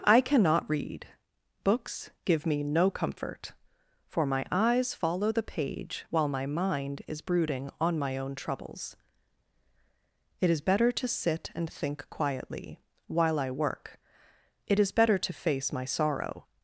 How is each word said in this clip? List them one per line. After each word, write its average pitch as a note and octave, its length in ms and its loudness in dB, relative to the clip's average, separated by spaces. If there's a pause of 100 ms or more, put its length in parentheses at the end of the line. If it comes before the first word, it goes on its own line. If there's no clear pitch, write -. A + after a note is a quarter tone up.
I A3+ 160 8
cannot G3 480 4
read. - 380 -4 (580)
Books - 460 0 (160)
give D#3+ 220 2
me D3 160 0
no D#3 260 4
comfort, - 600 -6 (560)
for D#3 180 0
my C3+ 260 -2
eyes A#3+ 440 0
follow F#3 360 0
the A3 120 0
page - 680 -6
while D#3 180 2
my C3+ 180 -2
mind C#3+ 600 -2
is D3+ 140 -8
brooding D3+ 540 -2 (100)
on E3+ 160 0
my C3+ 180 -2
own C3+ 200 -4
troubles. - 600 -8 (1400)
It E3+ 120 4
is D#3 100 2
better G#3+ 300 2
to - 160 -4
sit - 480 -2
and E3+ 120 -2
think - 440 -6
quietly, - 680 -4 (280)
while D#3+ 320 2
I C3 100 -2
work. - 500 -4 (680)
It G3+ 140 4
is G3 100 4
better A3+ 260 4
to - 160 -4
face C#3 400 -2
my B2+ 120 -4
sorrow." - 640 -2 (140)